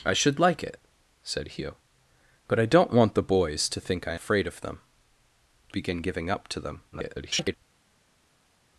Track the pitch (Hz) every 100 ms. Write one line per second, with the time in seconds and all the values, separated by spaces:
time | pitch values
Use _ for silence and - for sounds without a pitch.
0 | - 95 147 143 175 165 - - _ _
1 | _ _ - - 76 - 71 - _ _
2 | _ _ _ _ - - 113 165 - 120
3 | 110 - - 95 82 76 - - - 90
4 | - 82 - 104 87 - - - _ _
5 | _ _ _ _ _ _ _ 98 90 87
6 | 92 90 85 101 - - 76 76 _ -
7 | - - - - - - _ _ _ _
8 | _ _ _ _ _ _ _